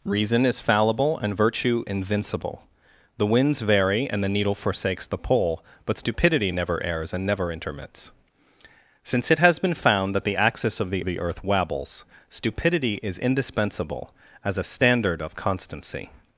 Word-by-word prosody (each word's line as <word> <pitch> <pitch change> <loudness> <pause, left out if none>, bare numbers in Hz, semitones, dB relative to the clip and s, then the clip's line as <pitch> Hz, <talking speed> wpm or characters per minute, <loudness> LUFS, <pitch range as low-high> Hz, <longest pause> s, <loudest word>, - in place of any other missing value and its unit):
Reason 105 +5 +2
is 125 - +1
fallible 115 +8 +2
and 105 -1 -3
virtue 115 +2 +1
invincible; 100 +1 -4 0.5
the 105 - +2
winds 130 +6 +3
vary 105 +3 +3
and 100 -1 -2
the 95 - -1
needle 100 0 +1
forsakes 100 - -2
the - - -5
pole, 80 -1 0 0.2
but - - -2
stupidity 150 - +2
never 85 -1 -2
errs 80 -2 -4
and 95 +1 -4
never 95 -4 -1
intermits. 80 0 -8 0.9
Since 125 +3 +1
it 160 -1 +5
has 175 -2 +7
been 185 -2 0
found 100 -7 +2
that 100 - -1
the 100 -1 -1
axis 115 +1 +2
of 100 -5 -2
the 95 -3 -3
the 90 -1 -4
earth 85 +1 -5
wabbles, 95 -2 -2 0.3
stupidity 125 - 0
is 95 -5 -5
indispensable 125 -4 -2 0.3
as - - -2
a - - -1
standard 115 -9 +3
of 80 -1 -8
constancy. - - -4
105 Hz, 160 wpm, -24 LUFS, 95-120 Hz, 0.9 s, has